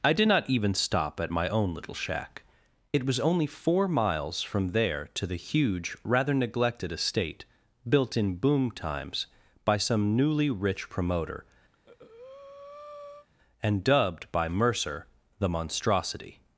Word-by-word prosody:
I 150 - +6
did 215 +4 +5
not 195 -9 +4
even 105 -6 +2
stop - - 0
at - - -2
my 85 +1 0
own 105 -5 0
little - - -10
shack. - - -5 0.5
It 140 -3 +2
was 130 -2 +1
only 160 0 +2
four 165 +6 +1
miles 105 - 0
from 95 -3 -2
there 115 +4 0
to - - -2
the 90 - -5
huge, 95 - -1
rather 130 +5 +3
neglected 120 -7 0
estate, - - -1 0.4
built 130 -3 +3
in 100 -6 0
boom 135 +1 +2
times 75 -9 -5 0.4
by 105 -1 +4
some 105 0 +2
newly 150 +2 +3
rich 100 -3 -2
promoter, 90 -3 -3 2.2
and 105 -4 0
dubbed 100 - +3
by 85 -1 0
Mercer 110 +5 0 0.3
"The 100 -3 0
Monstrosity." 80 -1 -2
110 Hz, 140 wpm, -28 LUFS, 90-135 Hz, 2.2 s, I